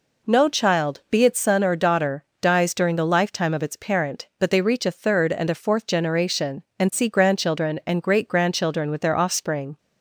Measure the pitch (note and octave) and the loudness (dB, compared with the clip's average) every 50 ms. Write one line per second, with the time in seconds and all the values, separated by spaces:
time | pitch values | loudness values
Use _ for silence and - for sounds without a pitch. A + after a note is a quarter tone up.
0 | _ _ _ _ _ - A3 B3 C#4+ D#4 - - A#3 G3 F3+ E3 D3+ D3 C#3 - | _ _ _ _ _ 2 4 4 4 2 0 0 2 2 2 2 0 -2 -4 -8
1 | _ _ - G#3+ B3 A#3+ A#3 - - A3 G3 G3 G3+ F#3 F3 E3 F#3 F3 E3+ E3 | _ _ 2 4 4 4 2 2 0 2 2 2 2 0 0 2 2 2 2 2
2 | D#3 C#3+ C#3 D3 _ _ _ _ - F3 F3+ F3+ F3 F3 - - F3+ E3+ E3+ E3 | 0 -2 -4 -6 _ _ _ _ 0 2 2 2 2 0 0 0 0 0 0 0
3 | D#3+ E3 F3 E3+ G3+ - - - F#3 D#3+ D#3+ D3+ D3+ D3 - _ - - G3+ F3+ | 0 2 2 2 0 0 -2 -4 -2 -2 -2 -2 -4 -6 -8 _ -6 -2 -2 -2
4 | D#3 C#3 B2+ - - _ _ _ F#3+ F3 G3 F#3+ F#3 G#3+ B3 A#3+ - F#3 - _ | -2 -4 -6 -12 -16 _ _ _ -2 0 0 0 2 0 -2 0 -2 -6 -6 _
5 | - G#3+ G#3 F#3 E3 D#3+ D#3+ - E3 D#3+ E3 - - A3 G#3+ A3+ - - - E3+ | -2 0 2 2 2 0 0 -2 -2 -4 -4 -4 -2 -2 -2 -2 -2 -2 -2 -2
6 | E3+ E3 D#3+ E3+ F3 F3+ - - D#3 C#3 C3+ - _ _ _ _ F#3+ G3 - - | 0 0 0 0 -2 -2 -2 -4 -4 -4 -6 -10 _ _ _ _ -2 -2 0 0
7 | B3 A3 - G3 F#3+ F#3+ G3 G3 - G3+ D#3+ E3 D#3+ D#3 D3+ D#3+ _ - F3 F3 | -2 0 2 4 4 4 2 0 0 -2 0 0 -2 -2 -4 -6 _ -2 -4 -2
8 | - F#3 G3 A3 G3+ _ - F3 F3 F3 E3+ - F3+ D#3+ D3 E3 D3+ D3 D3+ D3 | 0 0 0 0 0 _ -2 0 0 0 -2 -2 -2 -2 -2 -2 -4 -4 -4 -2
9 | - D#3+ - - F3 F#3 - - _ - D#3 C#3+ C3+ C3+ D3+ _ _ _ _ _ | -2 0 0 0 0 -2 -2 -6 _ -4 -4 -4 -6 -8 -12 _ _ _ _ _